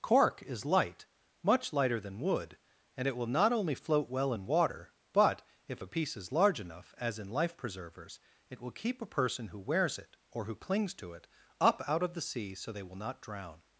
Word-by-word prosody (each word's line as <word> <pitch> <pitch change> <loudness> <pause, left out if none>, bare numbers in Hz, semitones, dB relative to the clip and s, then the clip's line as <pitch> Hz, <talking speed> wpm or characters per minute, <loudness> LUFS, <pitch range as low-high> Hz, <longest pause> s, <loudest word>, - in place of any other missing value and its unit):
Cork - - +5
is - - -7
light, - - +2 0.4
much 255 0 +4
lighter 130 -6 +2
than 100 +2 -10
wood, 190 +5 -1 0.4
and 130 +1 -1
it 135 - +1
will 120 -1 -3
not 190 - +5
only 190 - +1
float 150 +1 +1
well 130 +1 0
in 100 -5 -4
water, - - +1 0.2
but, - - +5 0.2
if - - -7
a 95 - -9
piece 150 - -2
is 100 -1 -9
large 185 - +5
enough, 90 -3 -13
as 115 -3 -2
in 100 -2 -9
life 165 +7 0
preservers, 95 -8 -9 0.3
it - - -12
will 125 0 -8
keep 245 +2 -4
a 225 - -9
person 125 -3 +1
who 105 - -12
wears 95 - +1
it, - - -17
or 115 -2 -5
who 110 +2 -5
clings 195 - -1
to 90 -3 -11
it, 85 - -16 0.3
up - - +6
out 160 +4 +2
of 175 -1 -2
the 170 - -5
sea 105 -9 -4
so 105 +4 -7
they 100 -3 -8
will 95 0 -14
not 110 +7 -7
drown. 90 -6 -10
125 Hz, 215 wpm, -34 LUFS, 100-165 Hz, 0.4 s, up